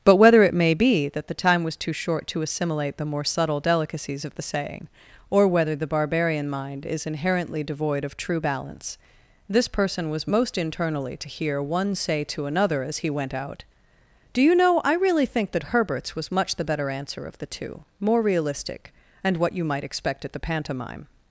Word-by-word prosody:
But 195 - +10
whether 225 +2 +11
it 185 - +5
may 170 -2 +4
be 175 - +3
that 150 +1 -7
the - - -5
time 175 -1 +4
was 160 -1 -3
too 165 - -4
short 160 0 -3
to 165 - -3
assimilate 155 -2 -2
the 150 - -4
more 145 -1 -4
subtle 155 0 +1
delicacies 155 -3 -1
of 150 - -10
the - - -8
saying, 160 +5 -5 0.4
or 200 +1 +6
whether 165 -4 +2
the 155 +1 -4
barbarian 155 0 0
mind 140 0 -7
is 160 -1 -4
inherently 160 0 -2
devoid 145 -1 -3
of 140 - -7
true 170 -2 -2
balance, 140 - -5 0.5
this 235 +4 +3
person 185 -5 -1
was 155 0 -4
most 230 +1 +1
internally 160 -5 -3
to - - -9
hear 145 0 -3
one 180 +7 -1
say 160 -5 -1
to 150 0 -5
another 155 -3 +1
as 150 +3 -4
he 165 - -3
went 140 -2 -4
out, 135 +2 -7 0.7
"Do 250 - +2
you 320 +6 +7
know, 355 -2 +6
I 290 - +5
really 345 -6 +3
think 220 -6 -2
that 170 +4 -4
Herbert's 235 -8 0
was 160 +2 -6
much 190 0 +1
the 170 - -3
better 145 -3 -2
answer 135 +1 -7
of - - -13
the - - -7
two - - -10 0.2
more 225 +3 +3
realistic, 165 -9 -2 0.3
and 190 -2 +1
what 170 +2 0
you 175 - -2
might 140 -2 -2
expect 140 0 -4
at 140 - -9
the - - -7
pantomime." 150 -5 -6
160 Hz, 205 wpm, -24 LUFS, 145-185 Hz, 0.7 s, whether